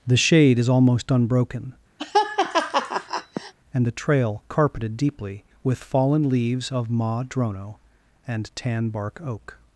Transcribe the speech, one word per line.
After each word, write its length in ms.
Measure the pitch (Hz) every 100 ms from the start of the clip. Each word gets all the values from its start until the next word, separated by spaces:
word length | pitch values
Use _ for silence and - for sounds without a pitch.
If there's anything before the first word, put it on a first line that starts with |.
| -
The 100 | 123
shade 400 | - 165 143 120
is 100 | 117
almost 440 | 127 127 120 -
unbroken, 640 | 131 113 123 120 120 127 - _ _ 302 415 427 427 339 330 - 277 254 190 - - - - - _ _
and 120 | 131
the 60 | 120
trail 520 | - - 143 117 104 _
carpeted 480 | - 143 113 110 113
deeply 480 | 143 - 101 101 _ _
with 140 | 135 123
fallen 500 | - 135 135 151 143
leaves 440 | 127 117 127 123
of 180 | 131 113
ma 340 | 117 113 113
drono 540 | 127 131 117 95 98 107 _ _ _ _ -
and 220 | 113 107
tan 340 | - 127 113 113
bark 320 | 107 104 -
oak. 360 | 156 107 - - _